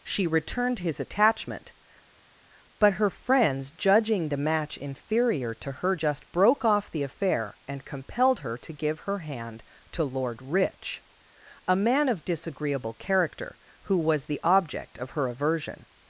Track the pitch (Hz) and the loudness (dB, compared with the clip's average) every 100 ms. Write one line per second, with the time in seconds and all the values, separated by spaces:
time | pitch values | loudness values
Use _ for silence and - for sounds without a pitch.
0 | - - 170 160 - - 247 233 175 143 | -4 -2 2 0 0 -2 -2 0 -2 -2
1 | 131 - 214 220 - 107 - - - - | -4 4 4 2 -6 -8 -12 -18 -20 -20
2 | - - - - - - - - 208 190 | -20 -20 -20 -20 -20 -20 -20 2 4 4
3 | 208 - - 269 175 135 135 - 196 208 | 0 0 0 4 4 2 -6 0 4 4
4 | 214 208 156 139 147 160 151 - 139 135 | 4 0 0 0 0 0 -2 -6 -8 -10
5 | - 220 240 160 120 113 139 127 180 180 | -2 0 2 0 -2 -4 -8 -4 -2 0
6 | 156 147 - 170 202 277 226 208 - 156 | -2 -2 -4 4 4 4 2 0 0 -6
7 | 139 - 196 131 104 - - 139 - 139 | -6 -2 0 0 -2 -10 -8 -8 -8 -10
8 | - - 262 247 131 120 - 147 151 156 | -8 2 2 2 -4 -6 -8 -4 -2 -2
9 | - 196 156 127 117 110 - - - - | -4 -6 -6 -8 -8 -12 -18 -20 -10 -4
10 | 143 131 127 113 131 175 175 - - - | -2 0 -2 -4 -2 0 0 -2 -10 -10
11 | - - - - - - - 185 214 269 | -14 -20 -20 -20 -20 -8 0 2 4 2
12 | 285 185 - 165 - 143 147 139 120 - | 2 -2 -2 -2 -4 -4 -2 -2 -4 -8
13 | - 190 170 - - - - - - 185 | 0 2 0 -4 -10 -12 -20 -20 0 2
14 | 160 151 139 147 - 190 170 82 - - | 2 0 0 0 4 4 2 -8 -8 -10
15 | 131 156 127 123 147 160 - - - - | -6 -2 -2 0 0 0 -4 -10 -16 -20